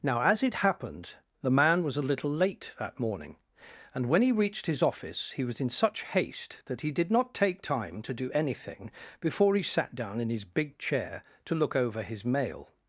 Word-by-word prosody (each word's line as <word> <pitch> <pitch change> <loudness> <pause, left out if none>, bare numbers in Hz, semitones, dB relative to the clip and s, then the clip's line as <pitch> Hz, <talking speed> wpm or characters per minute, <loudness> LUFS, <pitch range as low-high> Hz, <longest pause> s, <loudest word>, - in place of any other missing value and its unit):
Now, 130 -4 +1
as 210 +11 +5
it 260 -3 +2
happened, 125 - -1 0.3
the 130 - +2
Man 155 +6 +6
was 145 -4 -2
a 145 - 0
little 145 +1 -1
late 185 +6 0
that - - -7
morning, 110 -5 -4 0.6
and 125 -1 -2
when 170 - +6
he 255 - +5
reached 210 -3 +1
his 160 -6 -1
office - - -1
he 135 - -3
was 120 -1 -4
in 130 - +1
such 220 - +1
haste 475 -1 -3
that - - -6
he 150 - -1
did 170 +5 0
not 250 +2 +3
take 195 -2 +2
time 120 -6 -3
to 130 +3 -5
do 130 +1 -5
anything 150 -5 -3 0.3
before 200 +5 +4
he 200 - +2
sat 170 - -1
down 115 -3 -5
in 115 -1 -1
his 110 -3 -4
big 140 - -3
chair - - -2 0.2
to - - -2
look 155 -4 +1
over 120 -4 +1
his 110 0 -8
mail. 125 +1 -2
145 Hz, 210 wpm, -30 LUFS, 120-185 Hz, 0.6 s, Man